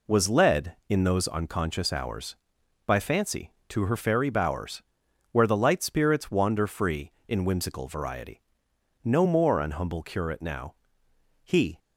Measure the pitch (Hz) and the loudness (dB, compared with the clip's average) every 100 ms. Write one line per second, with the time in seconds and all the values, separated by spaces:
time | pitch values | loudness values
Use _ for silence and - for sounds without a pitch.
0 | - 107 95 127 180 76 82 - _ 98 | 2 2 4 4 4 4 -2 -16 _ 2
1 | 92 92 - 80 82 90 82 95 87 71 | 2 2 0 -4 -4 -4 -4 -4 -4 -4
2 | 62 55 - - _ _ _ _ - 101 | -6 -10 -12 -16 _ _ _ _ 0 0
3 | - 170 208 - - _ _ 110 95 113 | 2 -2 -2 -8 -10 _ _ -2 -2 0
4 | 110 113 143 107 85 65 53 - _ _ | 0 0 0 0 0 -2 -8 -14 _ _
5 | _ _ _ 120 113 104 123 180 - 156 | _ _ _ 2 4 4 2 2 -2 0
6 | 151 151 - 98 101 107 104 - 95 76 | 2 2 0 0 2 2 -2 0 -2 -2
7 | - _ - 104 92 92 92 - 67 78 | -6 _ -4 -2 0 0 -2 -8 -8 -6
8 | 71 - - - _ _ _ _ _ _ | -6 -8 -12 -18 _ _ _ _ _ _
9 | 117 139 185 165 165 92 76 73 87 82 | 0 2 4 4 4 2 0 -4 -4 -4
10 | - 101 82 78 85 69 67 _ _ _ | -6 -4 -4 -4 -8 -8 -10 _ _ _
11 | _ _ _ _ - 180 90 78 _ | _ _ _ _ 0 0 0 -6 _